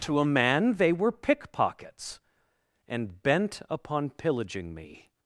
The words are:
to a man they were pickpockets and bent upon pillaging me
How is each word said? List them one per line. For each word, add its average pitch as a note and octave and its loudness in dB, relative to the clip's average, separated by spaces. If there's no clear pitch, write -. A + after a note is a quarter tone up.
to D3 0
a D3 4
man C#3+ 4
they F3 4
were F#3+ 0
pickpockets - -4
and A2 -8
bent F3+ 2
upon D3 -4
pillaging G#2 -4
me D#2 -18